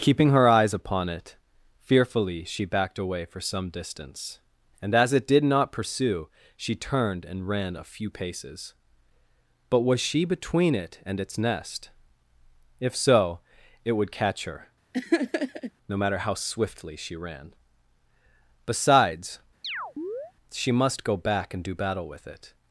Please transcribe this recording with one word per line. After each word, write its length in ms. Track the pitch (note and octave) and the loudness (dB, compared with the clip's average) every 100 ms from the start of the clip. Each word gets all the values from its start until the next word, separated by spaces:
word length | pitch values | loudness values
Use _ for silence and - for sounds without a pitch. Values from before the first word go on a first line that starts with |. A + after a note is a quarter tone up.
Keeping 300 | - C3+ D3+ | 4 4 6
her 180 | C#3 B2 | 8 8
eyes 240 | A2+ G#2+ | 8 6
upon 360 | G2+ - F#2+ F2+ | 0 -4 -4 -2
it, 260 | E2+ - _ _ _ _ _ | -8 -12 _ _ _ _ _
fearfully 600 | - C3 B2 A#2+ F#2+ E2+ | 4 4 6 0 -2 -4
she 220 | E2+ - | -8 -6
backed 320 | F#2+ G2+ F#2 - | -2 -2 -2 -4
away 260 | F#2 F2+ | -4 -4
for 160 | E2 F#2 | -6 -10
some 300 | - F#2+ F#2 | -6 -6 -6
distance, 680 | F2 E2+ - C#2+ - - - _ _ _ _ | -8 -12 -12 -14 -14 -14 -16 _ _ _ _
and 140 | G2+ | 2
as 180 | A2+ B2 | 4 4
it 140 | C3+ - | 2 4
did 160 | C#3+ | 4
not 280 | C#3+ C#3 B2+ | 4 2 0
pursue, 560 | - G#2 - C3 F2+ D#2 _ _ _ | -4 -8 -2 -2 -2 -8 _ _ _
she 160 | - | -6
turned 500 | A2 - C#3 A2 F2+ | -6 -2 0 0 -2
and 240 | - F#2 F#2 | -8 -8 -4
ran 280 | G2+ F#2+ | -4 -4
a 80 | E2+ | -8
few 260 | - - G#2+ | -12 -10 -10
paces. 640 | - F2+ E2+ C2+ - - _ _ _ _ _ _ _ _ _ _ | -6 -8 -8 -14 -16 -18 _ _ _ _ _ _ _ _ _ _
But 120 | B2 | 2
was 200 | B2+ B2+ | 4 2
she 240 | - D3 | 2 0
between 480 | F3 F3+ - E3 F3 | 0 -2 -2 2 2
it 240 | A#2+ E2+ - | 0 -4 -14
and 140 | - G2 | -6 -6
its 180 | F#2+ - | -4 -2
nest? 540 | A2+ F#2 - - - _ _ _ _ _ - _ _ _ | -2 -2 -6 -14 -16 _ _ _ _ _ -20 _ _ _
If 160 | B2+ | -4
so, 460 | - - A#2+ F2+ F2 _ _ _ _ | 0 6 6 4 -4 _ _ _ _
it 60 | A#2 | -2
would 200 | A2 G2+ | 0 -2
catch 340 | - G#2 - | 0 -2 -2
her, 240 | - C#2+ - _ _ B3+ - E4 B3 - C4+ - A#3 _ - | -10 -12 -18 _ _ -8 0 0 0 -4 -6 -8 -14 _ -6
no 80 | G2+ | -2
matter 220 | G2+ F#2+ | 0 0
how 160 | G#2 | -2
swiftly 600 | F#2+ - - G#2 - E2 | -4 -6 -4 -4 -4 -14
she 220 | D#2 - E2+ | -12 -12 -10
ran. 360 | E2+ C#2+ D#2+ _ _ _ _ _ _ _ _ _ _ _ | -10 -12 -16 _ _ _ _ _ _ _ _ _ _ _
Besides, 760 | - A#2 - C#3 G2+ E2 - - _ _ - F5 - D4+ F4+ A#4+ D#5+ _ _ | -6 0 6 6 6 -2 -12 -16 _ _ -12 -10 -10 -8 -8 -8 -12 _ _
she 220 | - - | -4 0
must 320 | A#2+ C3 - | 2 2 0
go 100 | - | -2
back 380 | G2 G#2+ G2+ F2 | -2 0 -2 -4
and 100 | F#2 | -8
do 100 | F2 | -6
battle 360 | F2+ G2 F#2+ D#2+ | -4 -4 -4 -8
with 180 | C#2 - | -12 -16
it. 240 | - - _ _ | -18 -20 _ _